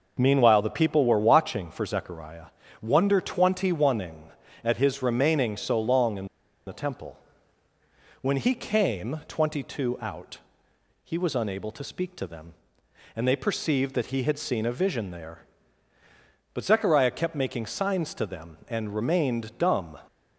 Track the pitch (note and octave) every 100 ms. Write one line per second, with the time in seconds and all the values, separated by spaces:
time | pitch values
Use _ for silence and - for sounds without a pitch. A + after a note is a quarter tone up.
0 | _ - C3 C#3 A#2+ G#2+ G#2 - D#3 D#3+
1 | B2 G#2+ G#2+ D3 - A2 F2 - G#2 G2+
2 | - E2 D#2 E2 E2 _ - - A2 D3
3 | G3 G3 - - F3+ F#3 F#3+ D#3+ D3 A#2
4 | F2 D#2 D#2 - - - A2+ A2 C#3 B2+
5 | B2+ A#2+ D3 D#3 A#2 G#2 - A#2 A2 C3
6 | A#2+ G2+ F#2+ _ _ _ - - D3 B2+
7 | D2 - _ _ _ _ _ _ _ _
8 | _ _ C3+ C#3 A#3+ C4 - G#3+ E3 F#2+
9 | G2+ D3+ - - D#3 D3 B2+ - B2+ A#2+
10 | G#2+ E2 F2+ - _ _ _ _ _ _
11 | _ E3+ F3 B2+ A2 F#2+ G#2+ - C#3 -
12 | F3+ - F2+ E2 E2 D#2+ _ _ _ _
13 | - - B2 C3+ G#3+ - - C#3 C3+ C3
14 | A2+ C3+ B2+ D3 - A#2 A2+ B2 F#3+ C3
15 | G2 F2 D#2+ E2 - _ _ _ _ _
16 | _ _ _ _ _ - - A3 G3 D3+
17 | B2+ - E3 D3 C3 B2 A2 - G3 F#3+
18 | D#3+ - G#2 E2+ E2+ D#2 - A2+ G#2+ G#2
19 | A#2+ F3+ C#3+ A#2 A2 - F3 B2 E2 D2+
20 | - _ _